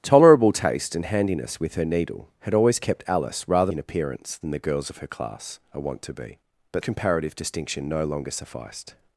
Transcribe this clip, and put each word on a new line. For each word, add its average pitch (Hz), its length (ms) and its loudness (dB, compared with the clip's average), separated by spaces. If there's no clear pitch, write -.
Tolerable 139 480 8
taste 71 440 -2
and 82 100 -4
handiness 98 540 -2
with 80 160 -4
her 82 100 0
needle 85 540 -4
had 104 160 -2
always 117 240 4
kept - 280 -4
Alice 85 400 -2
rather 92 260 2
in 76 60 -4
appearance 73 580 -6
than 78 140 -6
the 73 160 -4
girls 71 220 -2
of - 100 -14
her - 80 -12
class - 520 -10
are 73 80 -8
wont 69 220 -6
to 69 100 -12
be, - 260 -14
but 87 140 -6
comparative 85 540 -2
distinction 73 520 -6
no 78 160 -2
longer 73 280 -4
sufficed. - 640 -14